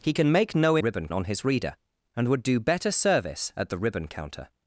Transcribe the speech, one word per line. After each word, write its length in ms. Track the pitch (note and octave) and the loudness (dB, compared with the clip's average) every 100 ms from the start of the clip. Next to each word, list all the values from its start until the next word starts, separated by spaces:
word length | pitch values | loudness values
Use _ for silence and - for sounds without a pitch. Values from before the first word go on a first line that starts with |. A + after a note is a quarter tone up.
He 120 | - | 0
can 200 | D3+ D3 | 2 4
make 240 | E3+ G#3+ D#3+ | 4 2 2
no 220 | D#3+ D#3+ | 4 4
ribbon 300 | A#2 G2 D#2 | 2 -2 -4
on 120 | F#2 | -4
his 200 | F2+ G2+ | -2 -2
reader, 320 | C3+ C3 D2 - _ _ _ - | 0 0 -2 -8 _ _ _ -4
and 120 | A#2+ | 0
would 140 | C3+ | 0
do 160 | B2+ B2 | 2 0
better 320 | A#2+ F3 G#3+ | 2 0 -2
service 640 | - G3+ D#3+ E2+ C#2+ - - | 0 2 2 0 -8 -10 -6
at 120 | G2 | -6
the 100 | F2+ | -2
ribbon 300 | A2+ G2+ D#2 | -2 -2 -8
counter. 400 | - D2 - A#1+ _ | -10 -10 -12 -18 _